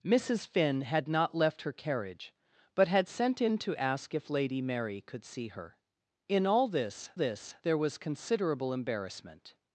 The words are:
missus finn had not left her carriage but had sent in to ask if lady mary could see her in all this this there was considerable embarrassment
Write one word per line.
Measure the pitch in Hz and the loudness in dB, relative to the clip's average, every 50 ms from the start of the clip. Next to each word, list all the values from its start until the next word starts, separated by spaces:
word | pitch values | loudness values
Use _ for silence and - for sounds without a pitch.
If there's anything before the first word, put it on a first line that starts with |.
| - | 4
missus | 160 226 254 - - 240 208 - | 4 2 4 4 0 -2 -2 -2
finn | - - 190 160 147 135 135 | 0 2 2 4 4 2 0
had | 135 117 160 156 135 | -2 0 0 0 0
not | 147 156 160 165 - - | 2 2 2 2 2 2
left | 165 160 156 - - | 2 2 2 2 -2
her | - 151 139 | -8 -8 -8
carriage | - - 156 139 120 101 95 92 - - - _ _ _ _ _ _ _ _ _ | -6 -4 -4 -2 -2 -4 -6 -10 -12 -16 -18 _ _ _ _ _ _ _ _ _
but | - 190 | 4 4
had | 165 190 196 185 | 6 6 4 4
sent | - - - 233 254 254 - | 2 0 0 0 0 2 2
in | 240 220 220 214 | 2 2 2 0
to | - 208 156 | 0 -4 -2
ask | - 135 131 131 131 - - - | 0 0 0 0 -2 -4 -4 -4
if | 151 - - | -4 -2 0
lady | 147 143 139 131 131 131 | 0 0 0 0 0 -2
mary | 131 127 127 120 117 107 101 101 | -2 -2 -2 -2 -2 -4 -6 -8
could | - - - 120 - | -10 -10 -12 -12 -12
see | - - 131 117 107 | -10 -10 -8 -8 -8
her | - - 85 82 _ _ _ _ _ _ _ _ _ _ _ | -8 -10 -12 -12 _ _ _ _ _ _ _ _ _ _ _
in | - 196 196 190 | 0 2 2 4
all | 190 208 240 269 | 4 4 4 4
this | 233 185 143 120 101 - - - - - | 2 0 0 -2 -2 -6 -10 -16 -14 -4
this | 190 151 123 107 - - - - - _ | -2 -2 -2 -2 -4 -10 -16 -18 -4 _
there | 170 160 | 0 2
was | 151 151 147 - | 2 2 0 -2
considerable | - - 160 147 - - - 233 190 196 165 147 127 131 131 | -4 -6 -6 -6 -6 -2 -2 0 0 2 0 0 0 -2 -2
embarrassment | 127 127 123 123 117 104 98 92 - - - 87 78 78 _ - _ _ _ _ | -2 -2 -2 -2 -4 -4 -4 -8 -10 -14 -16 -18 -20 -18 _ -20 _ _ _ _